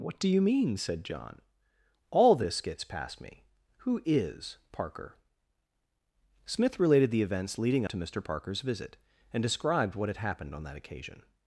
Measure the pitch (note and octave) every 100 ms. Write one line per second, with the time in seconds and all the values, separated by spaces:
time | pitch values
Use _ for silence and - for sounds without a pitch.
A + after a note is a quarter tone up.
0 | D#3 - F#3+ F#3+ G3 C4+ F#3+ G2 - E2
1 | - D2 A1+ - _ _ _ _ _ _
2 | _ E3+ B3 D3 F2+ - F2+ - - E2
3 | B1 - A1+ - _ _ _ _ B3+ A#3
4 | D#3+ D3 E2 - - - _ - D#2+ -
5 | - - _ _ _ _ _ _ _ _
6 | _ _ _ _ - - B3 - E3+ C#3
7 | C3 A2+ G2+ F#2+ G2 - A#2 C3+ G#2 F#2
8 | E2 G#2 - D2+ - G2 B2+ A#2+ - -
9 | _ _ _ A#2+ A2+ - D3+ E3 G#2+ F#2+
10 | G#2 G2 G#2+ F2 D2+ D2 D2+ D2 - D2
11 | - - _ _